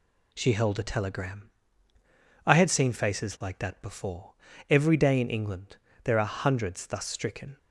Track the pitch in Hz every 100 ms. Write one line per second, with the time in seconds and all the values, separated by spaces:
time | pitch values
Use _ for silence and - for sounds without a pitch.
0 | _ _ _ - 135 104 110 101 104 120
1 | 95 - 92 101 101 _ _ _ _ _
2 | _ _ _ _ - 147 180 - 131 113
3 | 107 98 107 - 98 - 95 - - -
4 | 101 87 - _ - - - 147 156 156
5 | 143 131 120 113 104 95 98 - _ _
6 | - 110 107 - 143 131 98 92 - 101
7 | - - 110 - 139 135 _